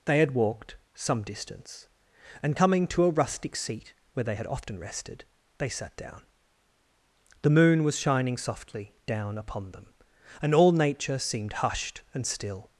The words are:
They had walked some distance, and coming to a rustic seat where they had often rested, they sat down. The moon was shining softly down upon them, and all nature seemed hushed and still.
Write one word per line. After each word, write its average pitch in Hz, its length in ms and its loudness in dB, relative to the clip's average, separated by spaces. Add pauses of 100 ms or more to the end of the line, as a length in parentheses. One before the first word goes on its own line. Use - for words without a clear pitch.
They 147 140 4
had 151 140 4
walked 113 440 0 (180)
some 120 260 -2
distance, - 680 -12 (540)
and 147 160 0
coming 185 320 4
to 175 160 2
a 175 80 6
rustic - 440 -2
seat - 380 -10 (200)
where 127 100 -2
they 113 120 -2
had 110 120 -6
often 117 320 -8
rested, - 480 -12 (320)
they 135 120 -4
sat - 260 -10
down. - 280 -14 (1200)
The 147 80 4
moon 160 340 6
was 147 140 0
shining 127 380 0
softly - 580 -10 (120)
down 107 320 -4
upon 101 340 -10
them, - 220 -20 (480)
and 151 120 2
all 175 180 8
nature 147 460 0
seemed 107 460 -4
hushed - 380 -4 (120)
and 127 120 -6
still. 98 540 -8